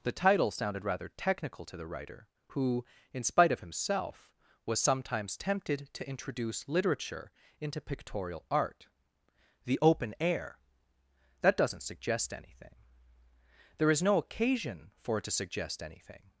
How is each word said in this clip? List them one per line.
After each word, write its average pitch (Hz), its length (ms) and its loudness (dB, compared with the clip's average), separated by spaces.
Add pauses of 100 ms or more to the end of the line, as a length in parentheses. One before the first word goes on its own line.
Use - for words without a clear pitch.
The 123 80 -2
title 180 380 4
sounded 101 340 -4
rather 92 260 -2
technical - 560 -4
to - 120 -12
the 82 80 -6
writer, 76 420 -10 (220)
who, 127 340 0 (300)
in 123 100 -6
spite 170 280 6
of 120 80 0
himself, - 760 -6 (320)
was 113 140 0
sometimes 123 580 0
tempted 156 560 -2
to - 140 -8
introduce 123 600 -4
literature 151 640 -2 (280)
into 151 200 -6
pictorial 92 720 -6
art. 143 380 -2 (800)
'The 123 140 0
Open 151 400 6
Air! 165 380 -2 (840)
that 202 160 6
doesn't 120 260 2
suggest - 500 -4
anything.' - 440 -16 (1000)
'There 156 140 6
is 151 100 4
no 196 160 4
occasion 220 800 -2
for 110 220 0
it - 60 -4
to 107 60 -4
suggest 92 520 -4
anything. - 400 -14 (160)